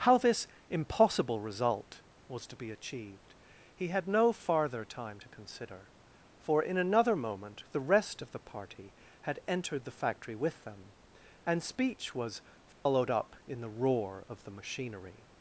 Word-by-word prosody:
How 250 0 +9
this 240 -2 +4 0.2
impossible 155 - +3
result 110 0 -2 0.3
was - - -9
to - - -14
be 115 -3 -9
achieved 105 -4 -11 0.4
he 180 -2 -3
had 190 0 0
no 220 +4 +6
farther 155 - 0
time 110 -2 -10
to - - -17
consider, - - -14 0.5
for 155 0 +3
in 185 +3 -2
another 215 +5 +5
moment 105 - -6
the 150 - -1
rest 200 +9 +3
of - - -11
the - - -8
party - - -14 0.3
had - - -4
entered 170 -7 -2
the 130 - -9
factory 120 -1 -3
with 155 +8 -2
them, 100 -2 -16 0.5
and 170 -1 +2
speech 255 +2 -2
was 115 -5 -5 0.2
followed 130 -3 +2
up 125 - 0
in 135 -4 -8
the 115 -2 -8
roar 110 -5 0
of 110 -4 -13
the - - -13
machinery. 100 -2 -9
130 Hz, 160 wpm, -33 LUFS, 110-180 Hz, 0.5 s, How